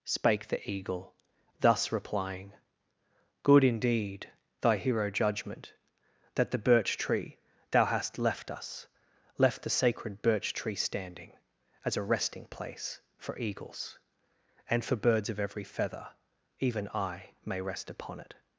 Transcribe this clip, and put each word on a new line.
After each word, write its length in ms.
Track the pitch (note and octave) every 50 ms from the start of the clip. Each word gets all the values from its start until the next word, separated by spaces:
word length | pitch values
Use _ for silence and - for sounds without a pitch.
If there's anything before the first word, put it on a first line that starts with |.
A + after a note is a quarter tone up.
| _
Spake 420 | - - - - A#2+ A2 G#2 -
the 200 | - - - -
eagle, 460 | - G2+ G2 F#2+ - F#2 F2+ F#2 - _ _ _ _ _ _ _ _ _ _
thus 320 | - A#2 A2+ - - -
replying: 600 | B2+ G#2 - - - G2+ F#2+ F#2+ F#2+ F#2 G2 G2+ - _ _ _ _ _ _ _ _ _ _ _ _ _ _ _ _ _ -
"Good 200 | - C#3+ C#3+ C3+
indeed, 680 | B2+ A#2 A2 A#2+ A#2+ A#2+ A2+ G#2 G2 G2 G2 - - - _ _ _ _ _
thy 160 | - A#2+ A2
hero 340 | G2 - C3 A#2 A2+ G#2 G2+
judgment, 640 | G2 - A2+ G#2+ G#2 - - G2+ F#2+ - - - - _ _ _ _ _ _ _ _ _ _ _ _
That 160 | - B2 -
the 80 | -
birch 400 | A2+ G#2 B2+ A#2+ A#2 G#2 - -
tree 400 | - - - A#2+ G#2+ F2 - - _ _ _ _ _ _ _
thou 160 | - B2 A2
hast 320 | G2+ A2+ G#2+ - - -
left 320 | - A#2 A#2 - - - -
us, 380 | - - - - - - - _ _ _ _ _ _ _ _ _ _
Left 240 | - C3 B2+ - -
the 80 | - -
sacred 540 | - - B2+ B2 A#2 - - A2 G2+ - -
birch 300 | A2+ A2 G2+ - - -
tree 220 | - - A#2 G2+
standing, 600 | - - - - G#2 F#2+ F#2 F2 - - - - _ _ _ _ _ _ _ _ _ -
As 120 | A#2 -
a 60 | G#2+ G2+
resting 420 | G2+ A2+ G#2+ - - - G#2 G2
place 560 | - - - F#2+ F#2 - - - - - - _ _ _
for 220 | _ - - -
eagles, 640 | - A#2 G#2+ G2 - - - - - - - - - _ _ _ _ _ _ _ _ _ _ _ _ _
And 160 | - A#2+ A#2+ -
for 120 | - C3
birds 340 | G#2+ - B2 A2+ A2 G#2+ -
of 100 | G#2 G#2
every 240 | G2+ G2+ - G#2 G2
feather, 460 | - - - G#2+ F#2+ - - - - - _ _ _ _ _ _ _ _ _
Even 280 | C3+ B2+ G#2+ A2 G2+ - -
I 380 | G#2+ G2 F#2 F2 F2+ - - _ _ _
may 160 | G#2+ F#2+ F#2+
rest 300 | F#2 F#2+ F#2+ - - -
upon 280 | B2 - - - - -
it." 180 | E3+ - - _ _ _ _